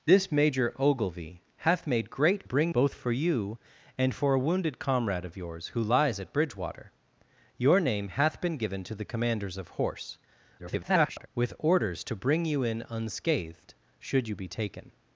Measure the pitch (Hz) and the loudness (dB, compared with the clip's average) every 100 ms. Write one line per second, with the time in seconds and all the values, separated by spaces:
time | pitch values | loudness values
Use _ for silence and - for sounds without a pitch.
0 | - 190 - 147 151 131 120 - 143 135 | 6 6 6 2 2 2 0 2 2 2
1 | 98 85 80 87 _ _ 156 175 - 120 | -2 -2 -10 -12 _ _ 0 0 0 0
2 | 107 - 156 196 - 131 170 123 139 - | -2 0 0 0 -2 0 2 2 2 0
3 | 123 120 165 135 98 113 _ - - - | -2 0 0 0 -2 -6 _ -20 -16 -2
4 | 131 - 139 135 135 185 165 131 - 127 | -2 2 2 2 2 0 -2 -4 0 0
5 | 113 90 87 95 87 85 - 117 107 127 | 0 -2 -4 -8 -8 -8 -6 -4 2 2
6 | 147 101 92 143 156 95 82 - - _ | 2 -2 -4 -2 -2 -2 -6 -6 -16 _
7 | _ _ _ _ _ _ 123 190 156 104 | _ _ _ _ _ _ 4 4 4 -2
8 | 101 127 156 - 180 151 107 95 90 101 | -2 0 0 0 -4 -2 -2 -4 -6 -8
9 | 104 113 120 110 98 90 87 - 110 - | -4 -2 0 0 -4 -6 -8 -4 -4 -4
10 | - - _ _ _ _ 90 98 85 185 | -14 -18 _ _ _ _ -6 -6 2 2
11 | 156 - - - 120 - 151 180 107 85 | 2 -2 -8 -4 -4 0 2 2 2 -4
12 | - 104 123 165 165 147 120 113 113 117 | -6 -4 0 0 0 0 0 -2 -4 -6
13 | 110 - 170 135 82 85 - - _ _ | -6 -4 -2 -2 -2 -12 -20 -20 _ _
14 | - 135 110 101 92 - 107 - - _ | -2 0 0 -6 -6 -4 -6 -6 -18 _
15 | _ | _